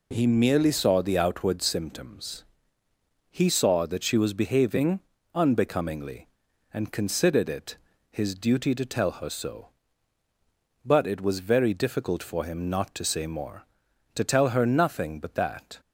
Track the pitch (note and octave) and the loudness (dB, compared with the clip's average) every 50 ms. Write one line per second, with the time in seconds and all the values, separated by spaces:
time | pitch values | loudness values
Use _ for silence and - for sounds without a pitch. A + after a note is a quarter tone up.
0 | _ _ - A2 A#2+ A#2+ A#2 A2+ A#2 B2+ C#3 D3+ D#3 D3+ C#3 - - G#2+ F#2 F#2 | _ _ -2 0 2 4 4 4 4 4 4 4 4 2 0 2 4 4 4 4
1 | F2+ G2 F#2+ F2 E2+ F2+ F2 - - F#2+ F2+ F2+ - - - F2+ E2 D#2 - - | 2 2 2 2 2 0 0 0 -2 -2 -2 0 -2 -4 -2 -4 -6 -6 -10 -14
2 | C2+ B1 G#2 - - - - - - _ _ _ _ _ _ _ _ _ _ _ | -16 -16 -16 -14 -14 -14 -14 -16 -20 _ _ _ _ _ _ _ _ _ _ _
3 | _ _ _ _ _ _ _ - F3+ F3+ - - - G2+ F2+ E2+ E2+ D#2 F2+ F2+ | _ _ _ _ _ _ _ 2 2 2 4 4 4 4 4 4 2 -2 -4 -4
4 | - - - A2+ G#2+ G#2+ G2 G2+ G#2+ - B2 C3+ C3 G#2+ - B2+ C#3 E3 F#3+ G3 | -2 0 2 2 2 2 0 -2 -2 0 2 2 2 2 2 0 0 0 0 -2
5 | _ _ _ _ _ _ _ E3+ E3+ C#3+ A#2+ A2 G2 - - F#2 E2+ E2 D#2 D2+ | _ _ _ _ _ _ _ 2 2 4 4 2 2 0 -2 -4 -4 -4 -6 -8
6 | C#2+ C#2 B1+ A#1+ - _ _ _ _ _ _ _ _ _ - A2 G#2+ - - - | -10 -12 -12 -14 -18 _ _ _ _ _ _ _ _ _ -8 -8 -8 -6 -4 -4
7 | G#2 G2 - - - F3+ D3+ B2 F#2 D#2 D2 C#2 _ - - _ _ _ _ _ | -4 -2 0 2 2 2 4 2 0 0 -6 -8 _ -14 -18 _ _ _ _ _
8 | _ _ _ - G#2+ G2 F#2 F#2 G2 A#2 B2 C3+ - D3 B2+ B2+ C3 - - B2 | _ _ _ -4 -4 -4 -4 -2 0 0 0 2 2 -2 -2 -2 -4 -6 -2 -2
9 | G2+ F2 - - D2+ D2+ - - - C2+ A1 - - _ _ _ _ _ _ _ | -2 -2 -2 -6 -10 -10 -10 -8 -8 -10 -10 -12 -18 _ _ _ _ _ _ _
10 | _ _ _ _ _ _ _ _ _ _ _ _ _ _ _ _ _ B2 C#3+ D3+ | _ _ _ _ _ _ _ _ _ _ _ _ _ _ _ _ _ 4 4 4
11 | - F#2 G2+ F#2 F#2+ G2 F#2+ F#2 F#2 G2 A#2 B2+ B2+ A2+ G2 F2+ C3+ B2+ - C#3 | 4 0 -6 -2 0 -2 -2 -2 0 2 2 4 4 2 0 0 -2 -2 -2 -4
12 | - - F2+ E2+ - - - E2+ D2+ E2+ E2 E2+ F2 F2+ F#2 F#2+ G2 - _ - | -2 -2 -4 -4 -4 -6 -4 -4 -4 -4 -6 -6 -4 -4 -2 -2 -4 -4 _ -6
13 | E2+ - - D#2+ D#2 D#2+ E2 D2+ C#2+ - - - - _ _ _ _ _ _ _ | -6 -4 -4 -4 -6 -6 -6 -8 -8 -10 -12 -18 -20 _ _ _ _ _ _ _
14 | _ _ _ - G#2+ - - C3+ C#3+ C3 A2+ B2+ A#2+ A#2 B2+ D3+ F3 E3 - - | _ _ _ -4 -2 2 4 4 4 4 2 2 2 4 4 2 2 0 0 -4
15 | F2 D2+ D#2 D2+ - F2+ _ - F#2+ D2 - - _ _ - - _ _ | -6 -6 -6 -10 -12 -6 _ -2 -2 -2 -4 -10 _ _ -20 -20 _ _